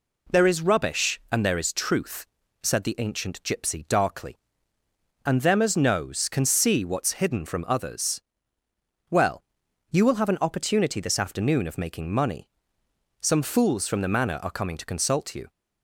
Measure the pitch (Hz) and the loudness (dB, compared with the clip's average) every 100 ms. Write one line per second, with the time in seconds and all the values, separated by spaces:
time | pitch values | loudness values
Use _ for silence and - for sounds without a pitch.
0 | _ _ _ 180 180 165 165 214 82 - | _ _ _ 4 4 4 2 2 2 0
1 | - - _ 117 101 87 82 - - 139 | -2 -2 _ 0 2 2 -2 -4 0 0
2 | - - - _ _ _ - 113 107 107 | -2 -12 -16 _ _ _ -2 -2 -2 -4
3 | 110 - 95 - - 113 - 80 76 107 | -4 -4 -8 -8 -6 -4 -4 -8 0 2
4 | 98 - 69 - _ _ _ _ _ _ | 2 -2 -14 -16 _ _ _ _ _ _
5 | _ _ - 131 151 202 220 180 135 92 | _ _ 0 2 4 4 2 4 4 2
6 | 67 69 - - 131 - 240 170 90 90 | -2 -6 -4 0 0 2 2 2 0 -2
7 | - - 190 113 80 90 85 156 76 58 | -2 -2 -2 -2 -4 -6 -2 -4 -4 -6
8 | - - _ _ _ _ _ _ _ _ | -6 -6 _ _ _ _ _ _ _ _
9 | _ 175 104 62 _ _ _ _ _ 165 | _ 2 2 -2 _ _ _ _ _ 4
10 | 233 220 208 190 165 - - 214 170 104 | 4 4 0 0 -2 -2 0 0 0 -2
11 | 90 - 95 - 117 151 85 - 85 - | -2 -2 -2 -2 2 2 0 -4 -6 -6
12 | 82 110 139 71 - _ _ _ _ _ | -4 0 -2 -4 -14 _ _ _ _ _
13 | _ _ - 156 143 240 233 110 - 104 | _ _ 0 0 2 2 2 2 0 0
14 | 95 110 120 76 90 - 95 80 - 87 | 0 0 0 -2 -6 -6 -6 -6 -8 -4
15 | - 143 - - - _ _ _ | -2 -2 -4 -12 -14 _ _ _